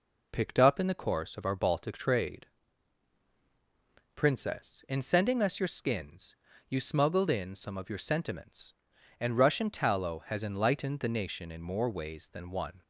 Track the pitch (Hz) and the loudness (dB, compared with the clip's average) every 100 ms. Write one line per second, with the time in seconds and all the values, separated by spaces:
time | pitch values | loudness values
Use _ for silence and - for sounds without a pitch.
0 | _ _ _ - - - 131 - 185 180 | _ _ _ -4 0 6 6 6 -2 -2
1 | - 82 80 - 95 95 98 85 - - | 0 -2 -2 -4 -4 2 2 2 -2 -4
2 | - 123 87 - - _ _ _ _ _ | 0 2 0 -6 -20 _ _ _ _ _
3 | _ _ _ _ _ _ _ _ _ - | _ _ _ _ _ _ _ _ _ -20
4 | _ - 147 131 101 85 - - - 135 | _ 0 2 2 -2 -4 -8 -12 -4 -2
5 | - 180 208 254 202 - 185 - - 104 | 4 4 4 2 0 0 -2 -2 -2 -2
6 | 73 90 - _ _ - _ 135 - 147 | -6 -14 -16 _ _ -20 _ -4 0 2
7 | 147 180 190 113 92 95 - 95 92 101 | 2 2 2 0 -2 -6 -6 -6 -6 -6
8 | - 156 170 87 - - - _ _ _ | -2 -2 -2 -8 -10 -14 -14 _ _ _
9 | - _ 120 117 135 - 220 - 131 98 | -20 _ -2 6 6 6 -2 2 2 2
10 | 90 80 - 107 104 98 113 143 139 143 | 0 -4 -6 -4 -2 2 2 2 -2 -2
11 | 120 113 92 - 82 82 85 98 123 92 | -2 -2 -4 -6 -8 -8 -4 -2 -2 -2
12 | 78 80 - 90 87 92 76 92 | -6 -8 -10 -12 -6 -4 -4 -8